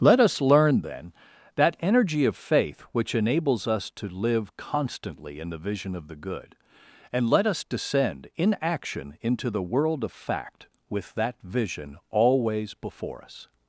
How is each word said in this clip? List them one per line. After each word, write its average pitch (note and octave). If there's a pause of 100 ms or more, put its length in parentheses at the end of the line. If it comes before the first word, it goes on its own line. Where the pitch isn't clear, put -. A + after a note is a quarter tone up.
Let D3
us A3
learn, C#3+
then, D2+ (440)
that D#3+
energy E3+
of A2
faith - (100)
which A#2
enables B2
us A2
to -
live G#2+
constantly D2+
in E2
the E2
vision G2
of D#2+
the D#2+
good; D#2 (580)
and B2
let E3
us G#3
descend, A#2
in G3+
action, C#3
into A#2+
the G2+
world C#3
of F#2
fact, - (200)
with G2+
that A#2
vision F2+ (120)
always A2
before D2+
us. - (180)